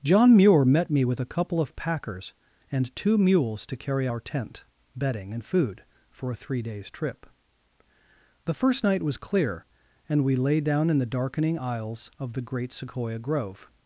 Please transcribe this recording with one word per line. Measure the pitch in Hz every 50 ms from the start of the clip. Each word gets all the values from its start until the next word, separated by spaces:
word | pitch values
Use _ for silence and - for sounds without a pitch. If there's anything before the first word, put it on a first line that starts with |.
| -
John | 139 175 214 240 247 240
Muir | 202 185 208 190 147 131
met | 127 135 160 175 -
me | 151 139 131
with | 120 123 117
a | 123
couple | - - 170 175 - 170 165
of | 151 - _
packers | - - 165 165 143 - 117 95 92 - - _ _ _ _ _ _ _ _
and | 139 131 127 123 _
two | - - 196 220 214
mules | 196 185 190 175 131 113 110 104 -
to | - 127
carry | - - - 135 135 131
our | 127 120 117
tent, | _ - - 139 110 - - - - _ _ _ _ _ _
bedding, | 127 139 135 120 104 95 98
and | 110 117 113
food | - - 185 151 110 92 - - _ _ _ _ _
for | _ - - 127
a | 117
three | - - - 135 123
days' | 107 113 107 104 98 -
trip. | - - 160 135 - _ - - _ _ _ _ _ _ _ _ _ _ _ _ _ _ _ _ _ _ _ _ _ _ _
The | 165
first | 160 - - 262 247 - -
night | 202 196 185
was | 170 151 135
clear, | - - - - 196 156 113 90 82 - _ _ _ _ _ _ _ _ -
and | 151 147
we | 135 135 131
lay | 127 127 139 151 160
down | 147 151 147 147 156 170
in | 160 143
the | 127
darkening | 110 123 127 127 131 - 156 156 160 165
aisles | - 127 123 120 113 110 110 113 113 - - _ _
of | 139 123 113
the | 131
great | 123 - 131 123 123 123 -
Sequoia | - 143 123 - 127 120 113 113 113
grove. | 117 131 156 143 113 98 98 - - - _ _ _